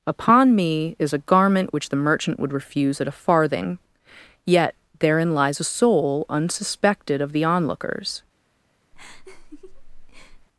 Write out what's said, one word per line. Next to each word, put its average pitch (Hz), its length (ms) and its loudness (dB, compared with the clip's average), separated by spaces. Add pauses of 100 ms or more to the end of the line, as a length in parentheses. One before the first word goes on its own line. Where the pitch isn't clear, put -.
"Upon 247 480 4
me 160 420 -2
is 151 160 -2
a 143 60 -2
garment 190 540 2
which 147 160 -6
the 143 120 -2
merchant 151 380 0
would 139 140 -4
refuse 139 460 -4
at 135 80 -4
a 139 40 -6
farthing. 160 680 0 (680)
Yet 175 260 2 (240)
therein 160 380 2
lies 143 240 0
a - 60 -6
soul 151 600 0
unsuspected 156 960 -2
of 147 120 -6
the 151 100 -2
onlookers." 170 800 -4 (2250)